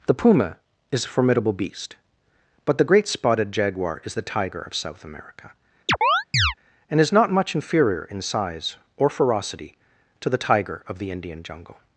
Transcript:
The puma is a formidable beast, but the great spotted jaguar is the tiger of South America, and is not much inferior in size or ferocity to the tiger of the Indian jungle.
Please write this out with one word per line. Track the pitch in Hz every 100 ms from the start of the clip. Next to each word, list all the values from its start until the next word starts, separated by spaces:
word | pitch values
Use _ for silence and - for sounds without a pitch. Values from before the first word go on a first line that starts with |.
| -
The |
puma | - 240 175 90 - _ _ _
is | 127
a | -
formidable | - 127 120 107
beast, | 98 98 - - - _ _ _ _ _ _
but | - 139
the |
great | 151 196 208
spotted | - 123 110 101
jaguar | 101 101 92 90 78 -
is |
the | -
tiger | 101 107 92 85
of | -
South | - 82 73
America, | 78 76 - - - _ _ _ - - 440 784 880 - 1077 960 _ _ _
and | 151
is | 151
not | 202 226
much | 190 -
inferior | 156 - 160 120 85 -
in | 101
size | - 113 92 80 - - _ -
or | 139
ferocity | - 131 107 - 92 73 _ _ _ _ _
to | -
the | 127
tiger | - 110 92 80 -
of | 95
the | 98
Indian | 92 87 80
jungle. | 82 80 - - _